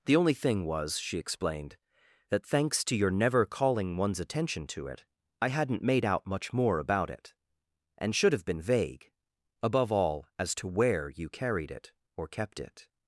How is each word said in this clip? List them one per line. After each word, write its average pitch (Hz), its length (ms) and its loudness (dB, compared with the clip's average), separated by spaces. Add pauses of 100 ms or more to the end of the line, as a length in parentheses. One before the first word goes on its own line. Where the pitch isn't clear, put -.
The 139 100 6
only 165 180 6
thing 107 320 0
was," 78 340 -2
she - 200 -4
explained, 78 580 -4 (520)
"that 101 180 0
thanks 147 380 2
to 131 100 -2
your 101 160 4
never 113 340 4
calling 107 520 0
one's 95 240 0
attention 143 480 -4
to 69 180 -8
it, 65 180 -12 (360)
I 123 80 2
hadn't 131 420 0
made 127 140 2
out 98 220 0
much 95 260 -4
more 117 260 2
about 85 320 0
it, - 240 -16 (640)
and 107 180 -2
should 196 180 4
have 107 120 -2
been 82 160 -2
vague, 85 500 -2 (500)
above 117 300 2
all, 82 360 0 (120)
as 90 160 -2
to - 140 -8
WHERE 90 420 2
you 78 180 -8
carried 95 420 -4
it - 200 -14 (240)
or 82 140 -8
kept - 320 -8
it. - 280 -14 (180)